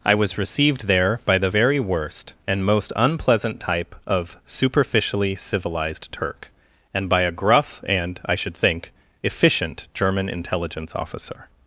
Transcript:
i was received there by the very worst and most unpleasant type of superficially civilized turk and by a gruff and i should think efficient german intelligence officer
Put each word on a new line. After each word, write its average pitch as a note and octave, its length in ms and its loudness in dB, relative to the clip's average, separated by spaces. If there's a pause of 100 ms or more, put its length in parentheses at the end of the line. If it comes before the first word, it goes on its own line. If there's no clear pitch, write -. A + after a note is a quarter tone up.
i G#2 120 4
was G#2 220 0
received C3 500 0
there F#2+ 380 2
by F#2+ 120 4
the F#2 140 0
very A#2+ 320 2
worst F2 540 -4 (120)
and G2 180 -2
most G#2 320 2
unpleasant A#2+ 640 0
type F2 360 -4 (100)
of F2 400 -2
superficially G#2+ 880 0
civilized E2 760 -4
turk - 400 -8 (420)
and G2 160 -2
by F2+ 120 6
a F2 100 2
gruff G#2+ 560 2
and F2+ 360 -2
i A2 120 0
should F#2 200 -6
think E2+ 360 0 (320)
efficient - 680 0
german F#2+ 360 0
intelligence E2+ 640 -4
officer - 540 -8 (180)